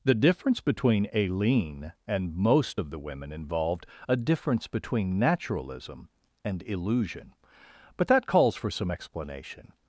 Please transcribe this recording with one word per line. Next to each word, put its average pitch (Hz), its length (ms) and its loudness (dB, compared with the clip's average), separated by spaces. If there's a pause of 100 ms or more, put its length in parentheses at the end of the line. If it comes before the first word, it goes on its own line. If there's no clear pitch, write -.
The 131 120 4
difference 175 460 2
between 110 520 2
Aileen 92 800 0 (140)
and 95 280 -2
most 113 460 4
of 80 120 -4
the 76 100 -8
women 71 320 -10
involved 80 520 -4 (220)
a 131 80 2
difference 127 520 0
between 98 500 -2
naturalism 71 920 -4 (360)
and 95 180 -4
illusion. 101 720 -4 (640)
But 175 120 0
that - 180 4
calls 139 280 4
for - 140 -6
some 92 220 -4
explanation. 73 840 -10 (180)